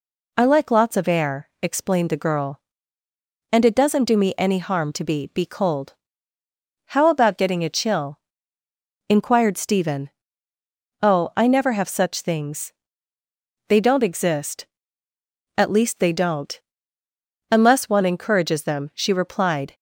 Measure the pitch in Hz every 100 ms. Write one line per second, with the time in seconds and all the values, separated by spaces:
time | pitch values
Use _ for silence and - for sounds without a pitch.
0 | _ _ _ - 247 302 - 220 226 196
1 | 175 170 147 135 - _ 180 - - 180
2 | 170 151 165 151 139 139 _ _ _ _
3 | _ _ _ _ _ 226 240 214 285 294
4 | 233 214 190 - 190 185 175 185 147 -
5 | 165 151 139 - 175 - 190 143 139 _
6 | _ _ _ _ _ _ _ _ _ 277
7 | 320 302 226 185 190 180 165 - 226 190
8 | 143 147 _ _ _ _ _ _ _ _
9 | _ 208 - 240 226 185 - 196 160 139
10 | 139 _ _ _ _ _ _ _ _ _
11 | 214 185 170 - 240 262 262 208 180 -
12 | 180 - - 160 147 151 - _ _ _
13 | _ _ _ _ _ _ _ 214 226 269
14 | 214 - 180 151 - - - _ _ _
15 | _ _ _ _ _ - 202 202 233 -
16 | 175 165 175 151 139 - _ _ _ _
17 | _ _ _ _ _ 220 226 269 - 202
18 | 185 180 - 202 165 156 - 147 143 -
19 | - 185 180 - 175 151 139 _